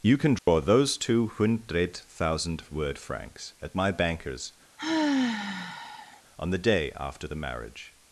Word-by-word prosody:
You 115 Hz, +7 st, +7 dB
can 145 Hz, -1 st, +4 dB
draw 85 Hz, -6 st, +4 dB
those 135 Hz, -, +5 dB
two 115 Hz, -5 st, +2 dB
hundred 105 Hz, -6 st, 0 dB
thousand 80 Hz, 0 st, -3 dB
word 75 Hz, -2 st, -3 dB
francs -, -, -10 dB
at -, -, -11 dB
my 95 Hz, +1 st, +2 dB
bankers' 85 Hz, -2 st, -3 dB, 1.8 s
on 90 Hz, -, -4 dB
the 95 Hz, -, +1 dB
day 90 Hz, -, +3 dB
after -, -, -8 dB
the -, -, -9 dB
marriage." 75 Hz, -6 st, -9 dB
90 Hz, 135 wpm, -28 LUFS, 80-115 Hz, 1.8 s, You